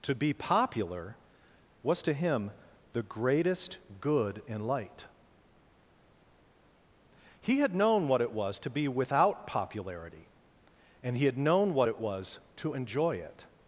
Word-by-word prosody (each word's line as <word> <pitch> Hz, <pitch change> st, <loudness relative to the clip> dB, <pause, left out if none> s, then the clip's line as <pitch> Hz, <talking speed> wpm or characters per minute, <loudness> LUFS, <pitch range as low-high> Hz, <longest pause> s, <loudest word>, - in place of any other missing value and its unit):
To 140 Hz, -, 0 dB
be 145 Hz, +3 st, +1 dB
popular 90 Hz, -, 0 dB, 0.7 s
was 170 Hz, -, +2 dB
to 160 Hz, -, +2 dB
him 140 Hz, -10 st, 0 dB, 0.4 s
the 120 Hz, -, -2 dB
greatest 170 Hz, -, 0 dB, 0.2 s
good 110 Hz, -7 st, 0 dB
in 110 Hz, -2 st, -6 dB
light. 130 Hz, +5 st, -4 dB, 2.3 s
He 255 Hz, +5 st, +2 dB
had 280 Hz, -8 st, +3 dB
known 210 Hz, -3 st, +5 dB
what 130 Hz, -2 st, +4 dB
it 120 Hz, -, +1 dB
was 100 Hz, -3 st, -3 dB
to -, -, -5 dB
be 145 Hz, 0 st, -1 dB
without 130 Hz, -1 st, +3 dB
popularity, 90 Hz, -5 st, -7 dB, 0.7 s
and 125 Hz, -1 st, -2 dB
he 145 Hz, -, +3 dB
had 135 Hz, -2 st, +3 dB
known 180 Hz, +7 st, +4 dB
what 130 Hz, -5 st, +4 dB
it 115 Hz, -, -1 dB
was 95 Hz, -4 st, -5 dB, 0.2 s
to 155 Hz, -2 st, -4 dB
enjoy 140 Hz, +6 st, 0 dB
it. -, -, -14 dB
135 Hz, 135 wpm, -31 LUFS, 110-165 Hz, 2.3 s, known